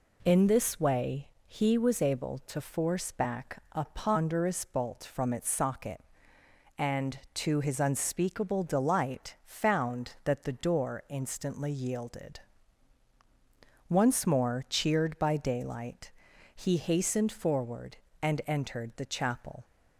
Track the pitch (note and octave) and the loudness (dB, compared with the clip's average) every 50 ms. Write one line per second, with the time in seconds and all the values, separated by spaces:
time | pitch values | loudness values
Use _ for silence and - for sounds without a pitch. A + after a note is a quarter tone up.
0 | _ _ _ _ - F3 F3+ F3+ G3 G3+ G#3+ A#3+ - - - - D#3 C#3+ C3 B2 | _ _ _ _ 4 6 6 8 8 6 6 4 4 0 -2 0 0 2 2 2
1 | B2 C3 C3 C#3+ C#3+ - _ _ _ _ - - G#3+ A3 A3+ A#3 A3+ B3 A#3 - | 0 -2 -4 -6 -8 -12 _ _ _ _ -2 2 4 4 4 4 4 2 2 4
2 | E3+ C#3 C#3 B2+ C3+ C3 C3+ C3+ - - - - - - - E3+ D#3+ E3 F3+ F3+ | 2 2 2 0 -4 -6 -8 -8 -10 -8 -8 -8 -8 -4 -2 0 0 0 0 -2
3 | - - - - B2+ B2 A#2+ A#2+ - - - - _ _ - D#3 D3 - - - | -4 -8 -4 -2 -2 -2 -2 -6 -10 -12 -16 -18 _ _ -6 -6 -6 -6 -8 -4
4 | - G#3+ G#3+ D#3+ D#3+ D#3 E3 E3+ E3+ F3+ F3+ - - _ - C3+ B2 A#2 - _ | 0 0 2 2 2 2 0 0 0 0 -2 -4 -8 _ -2 -2 -2 -2 -6 _
5 | - - - - B2+ B2 A#2+ A2 - - - - D3+ C3+ B2+ - - A2 F#2+ - | -16 -12 -4 -2 0 0 -2 -2 -4 -4 -2 0 0 -2 -2 -4 -8 -10 -10 -10
6 | - _ - _ _ - - - - _ - _ _ _ _ - D3 C#3+ C#3 C3+ | -16 _ -20 _ _ -20 -20 -20 -20 _ -20 _ _ _ _ -2 -2 0 0 0
7 | C3+ C3+ C3 C3+ - - _ - - E3 D3+ D3 C#3 D3+ C3 C#3 C#3+ C#3 C#3 - | -2 -2 -4 -6 -16 -12 _ -4 0 0 2 2 2 0 0 2 2 2 2 0
8 | - - - - F3 F#3+ - - G#3+ F#3 G3+ F#3+ F3+ D#3 D#3 C3+ C3 D3+ F3+ F#3+ | -2 -4 0 0 0 0 0 -4 -4 -2 -2 -2 -2 0 0 0 2 2 2 2
9 | C3+ C3+ C3 - _ - - _ _ - - - - A3 G#3 E3+ B2+ B2 B2 B2 | 0 -2 -4 -10 _ -18 -18 _ _ -20 -8 0 2 2 4 4 2 0 -2 -6
10 | B2 - - - - D3 C#3+ - - D3 C3 - - E3+ F3 D3+ B2+ B2 A#2+ - | -8 -10 -12 -4 0 0 0 0 -2 -8 -6 -2 0 2 2 2 2 -2 -4 -8
11 | - - C#3+ C#3 C3+ - - - - C#3 - - C#3+ D3 D3 C3+ B2+ B2 B2+ A#2+ | -10 -8 -6 -6 -4 -6 -6 -6 -6 -6 -6 -4 -4 -4 -4 -2 -4 -4 -4 -4
12 | A#2+ A#2+ - - - - - - - _ _ _ _ _ _ _ _ _ _ _ | -6 -10 -12 -14 -16 -16 -18 -20 -20 _ _ _ _ _ _ _ _ _ _ _
13 | _ _ _ _ _ _ _ _ _ _ _ _ - _ _ _ _ _ E3+ F#3 | _ _ _ _ _ _ _ _ _ _ _ _ -20 _ _ _ _ _ 4 6
14 | G#3+ B3+ C4 - - F#3 D3+ B2+ B2+ B2 A#2+ B2+ C3 _ - - - D#3 D3+ D#3+ | 6 6 4 4 2 2 4 4 2 2 0 -2 -4 _ -4 -2 0 2 2 2
15 | D#3+ D#3+ D3+ _ D#3+ D3+ D3+ D3 - C#3 B2 A#2+ C3 C3 B2 A#2 A#2 B2 - _ | 2 0 0 _ 0 0 0 0 0 -2 -2 -2 -4 -6 -8 -8 -10 -10 -12 _
16 | - - - - - - - - - - _ - - F#3+ F3+ D#3 - - E3 F3 | -20 -20 -20 -20 -20 -20 -20 -20 -20 -20 _ -6 0 0 0 0 2 2 0 2
17 | F#3 - - G#3+ G#3+ A3 - - - E3 D3 C3+ B2 A#2 A#2+ B2 B2 B2+ - - | 2 0 0 0 0 0 -2 -2 0 0 2 2 -2 -4 -8 -10 -10 -14 -16 -18
18 | _ _ _ _ - D#3 D#3 C#3+ - - D3+ C#3+ C3+ - - B2 A#2 A#2 - - | _ _ _ _ 0 0 0 0 0 -2 -2 -2 -2 -4 -6 -8 -8 -8 -8 -8
19 | C3+ _ - - C3+ B2+ A#2+ - - - - - - _ _ _ _ _ _ | -6 _ -4 -2 -2 -2 -2 -4 -10 -16 -16 -16 -18 _ _ _ _ _ _